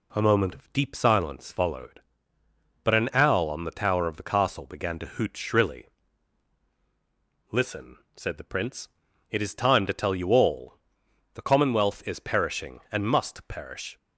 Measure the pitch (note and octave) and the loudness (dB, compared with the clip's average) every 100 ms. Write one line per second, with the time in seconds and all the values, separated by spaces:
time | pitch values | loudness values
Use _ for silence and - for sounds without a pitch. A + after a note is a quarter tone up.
0 | _ G#2+ G#2+ G#2 F#2+ - _ - C#3+ - | _ 0 4 4 2 -4 _ -4 -4 0
1 | A#2+ G#2+ D#2+ C2 - - F2+ C2 A#1+ - | 4 4 0 -8 -12 -2 -2 -2 -14 -20
2 | _ _ _ _ _ _ _ _ - A2 | _ _ _ _ _ _ _ _ 2 2
3 | A#2+ C3 D3 G#2 D#2 D#2 E2 - G#2 F#2 | 2 4 4 4 2 -2 -6 -2 0 2
4 | E2+ D#2 - G2+ F#2+ - C2+ D2+ F2 E2 | 0 -4 -2 2 2 -2 -14 -8 -6 -6
5 | D#2+ - G#2+ - - A2+ F#2+ B1 - _ | -8 -6 -6 -6 0 2 2 -2 -18 _
6 | _ _ _ _ _ _ _ _ _ _ | _ _ _ _ _ _ _ _ _ _
7 | _ _ _ _ _ A2+ B2+ D2+ B1+ - | _ _ _ _ _ -2 -2 -6 -14 -20
8 | _ - F2+ D#2+ - F#2 A#2 - - _ | _ -8 -8 -8 -6 -4 -4 -8 -18 _
9 | _ _ _ G#2+ G#2 - B2 B2+ G2 F#2+ | _ _ _ -4 -4 0 4 4 2 -2
10 | G#2 F#2+ F2+ B2 F#2+ C2+ B1+ _ _ _ | -2 -2 2 4 4 0 -14 _ _ _
11 | _ _ _ - - C#3 C#3+ A2+ G2+ - | _ _ _ -10 2 2 4 2 0 0
12 | - F2+ - G#2+ E2 - C#2+ B1 _ G#2 | -10 -8 -2 0 0 -4 -10 -16 _ -4
13 | G2+ C3+ - - - - C#2 - - - | 0 0 -2 -16 -12 -12 -10 -14 -14 -16
14 | _ | _